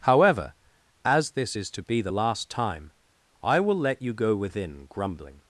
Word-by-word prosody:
However, - - +6 0.5
as 155 -2 +4
this 130 -4 -3
is 100 -3 -5
to - - -8
be 115 0 -1
the 95 -3 -5
last 105 +2 -1
time, 85 -11 -4 0.5
I 175 - +4
will 200 0 +2
let 135 -4 0
you 120 -2 -4
go 110 -1 +1
within 95 -8 -6
grumbling." 80 -8 -8
105 Hz, 175 wpm, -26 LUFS, 95-125 Hz, 0.5 s, However